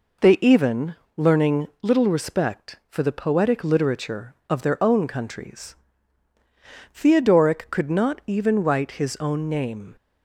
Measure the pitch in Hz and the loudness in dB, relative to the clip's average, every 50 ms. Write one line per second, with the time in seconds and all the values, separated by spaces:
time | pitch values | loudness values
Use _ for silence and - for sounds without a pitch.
0 | _ _ _ _ - 180 190 - - 247 262 208 147 123 113 117 143 170 165 _ | _ _ _ _ 4 4 4 6 6 4 4 6 4 0 -2 -4 -6 -8 -10 _
1 | _ _ _ - 151 165 160 156 151 151 147 147 147 - _ _ - 202 247 254 | _ _ _ 0 2 4 4 4 2 2 0 -2 -4 -6 _ _ -2 0 2 2
2 | 247 208 170 151 - - _ 190 160 120 101 _ _ - - _ _ _ - - | 2 2 0 -2 -4 -4 _ -2 -2 -2 -4 _ _ -20 -20 _ _ _ -6 -4
3 | 139 139 135 - - 160 147 165 202 240 240 226 - 156 160 156 156 139 123 - | -4 -4 -4 -4 -4 -2 0 0 0 0 -2 -4 0 0 0 2 2 0 -2 -4
4 | - - 113 104 120 120 _ _ _ - 160 131 - 147 143 - 185 220 240 220 | -8 -10 -10 -10 -10 -16 _ _ _ -6 -6 -2 -2 -4 -2 0 2 2 2 0
5 | 170 131 - 135 117 110 - - - - - - - - - _ _ _ _ _ | 0 -4 -6 -8 -10 -10 -12 -14 -16 -16 -18 -20 -20 -20 -20 _ _ _ _ _
6 | _ _ _ _ _ _ _ _ _ _ _ _ _ - - - - _ _ - | _ _ _ _ _ _ _ _ _ _ _ _ _ -20 -20 -20 -20 _ _ 0
7 | - 285 320 320 262 226 185 165 156 156 160 - - _ - - 151 139 165 190 | 2 4 4 4 4 6 6 6 6 4 0 -4 -8 _ -6 -6 -4 -2 -2 -2
8 | 226 269 294 - _ - 196 208 202 220 220 214 175 156 139 135 139 - - - | -2 -2 -4 -8 _ -6 -6 -2 -2 0 0 0 0 0 -2 -2 -4 -6 -6 -6
9 | 147 131 - - 151 147 151 151 156 156 156 147 135 120 113 107 101 101 - _ | -6 -6 -6 -6 -6 -4 -4 -4 -6 -6 -4 -4 -4 -6 -8 -12 -14 -18 -20 _
10 | _ _ _ _ | _ _ _ _